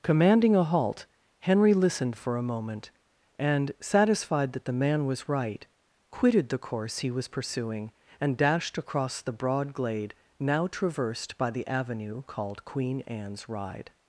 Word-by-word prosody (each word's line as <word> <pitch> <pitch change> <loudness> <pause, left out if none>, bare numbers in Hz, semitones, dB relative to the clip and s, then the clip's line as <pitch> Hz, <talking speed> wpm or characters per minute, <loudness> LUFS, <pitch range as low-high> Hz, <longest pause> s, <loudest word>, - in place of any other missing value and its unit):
Commanding 205 +8 +7
a 185 - +7
halt, 170 0 0 0.4
Henry 205 +3 +7
listened 160 -10 +2
for 120 +3 -4
a 120 - -2
moment, 110 -3 -6 0.5
and, 145 0 +1
satisfied 200 -10 +3
that 130 - -7
the 130 - -4
man 140 +3 +1
was 130 -2 -3
right, 130 -8 -3 0.4
quitted 220 - +4
the 130 - -2
course 115 -3 -5
he 130 - -2
was 125 0 -4
pursuing, 115 -4 -5 0.3
and 140 -3 0
dashed 155 +4 +2
across 135 -5 -3
the 130 - -5
broad 135 +4 -2
glade 110 -5 -4 0.2
now 145 +4 +1
traversed 145 - -3
by 130 -2 0
the 120 +1 -6
avenue 120 -3 -4
called 100 -5 -8
Queen 130 -1 -4
Anne's 105 -1 -10
Ride. 100 -4 -9
130 Hz, 155 wpm, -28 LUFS, 115-150 Hz, 0.5 s, Commanding